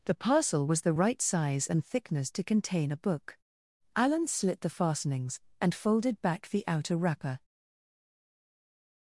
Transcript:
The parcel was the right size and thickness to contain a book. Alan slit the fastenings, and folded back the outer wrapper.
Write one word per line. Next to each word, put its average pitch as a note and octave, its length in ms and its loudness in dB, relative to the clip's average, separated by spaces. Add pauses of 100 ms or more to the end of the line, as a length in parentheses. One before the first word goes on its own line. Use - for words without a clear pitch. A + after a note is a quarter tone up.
The F3+ 100 0
parcel A3+ 500 2
was D#3+ 160 2
the E3+ 120 2
right F#3 300 2
size C#3+ 460 0
and E3 160 0
thickness D3 480 -4
to F#3+ 120 -4
contain F#3 460 0
a D3 80 -4
book. - 400 -4 (600)
Alan D4 300 2
slit - 340 -2
the E3 80 -2
fastenings, C#3 720 -2 (180)
and F3+ 140 2
folded A3 480 0
back - 280 -2
the G3+ 180 -2
outer E3 280 -2
wrapper. D3+ 440 -2 (1700)